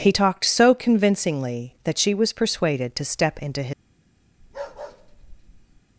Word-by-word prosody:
He 200 Hz, -, +5 dB
talked 195 Hz, -1 st, +1 dB
so 245 Hz, +1 st, +6 dB
convincingly 175 Hz, -, -1 dB
that 160 Hz, -2 st, -4 dB
she 205 Hz, -, +3 dB
was 225 Hz, +2 st, 0 dB
persuaded 150 Hz, -, -2 dB
to 145 Hz, -, -4 dB
step 155 Hz, +3 st, -2 dB
into 140 Hz, -1 st, -6 dB
his. 130 Hz, -, -8 dB
180 Hz, 120 wpm, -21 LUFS, 140-205 Hz, -, so